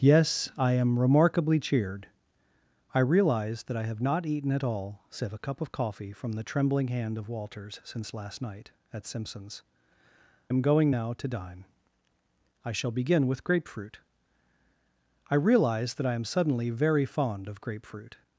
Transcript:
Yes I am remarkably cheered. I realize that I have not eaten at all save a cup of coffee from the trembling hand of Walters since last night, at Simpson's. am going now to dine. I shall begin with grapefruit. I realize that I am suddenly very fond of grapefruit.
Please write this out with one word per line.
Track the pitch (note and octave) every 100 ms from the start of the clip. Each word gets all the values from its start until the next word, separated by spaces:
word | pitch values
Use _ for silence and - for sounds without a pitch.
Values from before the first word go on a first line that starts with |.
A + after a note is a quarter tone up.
Yes | C3 D#3 D#3 - - -
I | B2+
am | B2+ A#2+ A#2+
remarkably | B2+ C#3+ E3+ F3+ D#3 D#3+
cheered. | - B2+ F#2+ G2 - _ _ _ _ _ _ _ _
I | C3 B2+
realize | F3+ F#3 A2+ G#2+ A2+ -
that | A#2
I |
have | A2+ A2
not | C3 D#3+
eaten | E3 D3 C#3
at | C3+
all | C3 G#2+ G2 G#2 _
save | - G#2+
a | G#2+
cup | - C3+
of | D#3
coffee | - A2+ - G2+
from | G2+ A#2+
the | A2
trembling | A2 C#3+ C#3 C#3 B2+
hand | B2 A2 A2
of | G#2
Walters | A#2 G#2 G#2+ G2+ -
since | - A#2 G#2+
last | A2 G2+ -
night, | A#2 G2+ - _ _
at | A2
Simpson's. | - A#2 A2 G#2 G2+ - _ _ _ _ _ _ _ _ _
am | C3
going | C3+ D3+ D3+
now | B2 A2+
to | A#2+ C#3
dine. | A#2 F2+ F2+ F#2+ _ _ _ _ _ _ _ _ _
I | A#2+
shall | A2 B2+
begin | A#2 B2+ E3+ B2+
with | C3
grapefruit. | - F3+ - - G#2 - _ _ _ _ _ _ _ _ _ _ _ _ _
I |
realize | C#3+ E3+ A#3+ C3 A2+ A#2+
that | - C3
I |
am | A#2
suddenly | A2+ F#3 D#3 B2 A#2+
very | A#2 D#3 D3+
fond | C3+ - A#2+ G2+ G2
of | G2+
grapefruit. | - G#2+ - G#2 A2+ - _